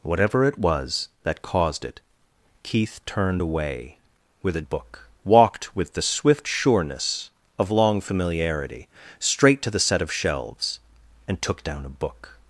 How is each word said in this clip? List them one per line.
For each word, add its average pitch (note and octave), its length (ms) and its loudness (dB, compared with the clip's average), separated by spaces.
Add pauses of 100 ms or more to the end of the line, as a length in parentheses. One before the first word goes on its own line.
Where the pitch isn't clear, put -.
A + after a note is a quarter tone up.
Whatever G#2 420 2
it C#3+ 120 0
was D2 520 -2 (140)
that D#2+ 200 -4
caused E2 420 0
it, A#1+ 140 -12 (640)
Keith - 420 -2
turned F#2 380 -2
away D2+ 560 -4 (440)
with F2+ 140 -2
a D#2+ 60 -2
book, - 500 -10 (140)
walked A2 520 4
with F2 180 -4
the E2+ 80 -4
swift - 460 0
sureness - 800 0 (300)
of G2 100 0
long G#2+ 320 4
familiarity E2 840 -2 (320)
straight C#3 420 4
to A#2+ 80 -2
the G#2 100 -2
set F2+ 220 2
of E2 100 -4
shelves - 680 -4 (480)
and G2 120 -4
took - 220 -4
down C#2+ 240 -8
a C2+ 40 -10
book. - 600 -10